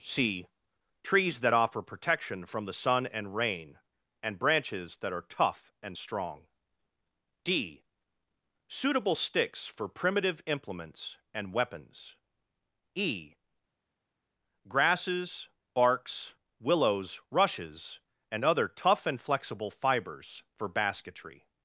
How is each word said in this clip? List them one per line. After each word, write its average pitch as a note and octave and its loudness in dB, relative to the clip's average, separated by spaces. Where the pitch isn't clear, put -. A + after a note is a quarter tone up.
C, G2+ -2
Trees F#3+ 2
that A#2 4
offer A#2 4
protection G#2 -4
from G#2+ -6
the F#2 -6
sun B2+ 2
and G#2 -6
rain, F#2+ -4
and G#2+ -4
branches A#2+ 0
that F#2+ -4
are F2 -6
tough - -2
and F#2+ -10
strong. E2 -6
D, A2 -2
Suitable B3 0
sticks - 0
for - -6
primitive F#3 0
implements F#2 -6
and G2+ -6
weapons. - -4
E, G#2+ -4
Grasses, F3 0
barks, - 4
willows, A2 2
rushes, G2 0
and A2 -2
other C#3+ 4
tough - 2
and C#3 -2
flexible A2+ -2
fibers F#2+ -2
for G#2+ -6
basketry. F#2+ -4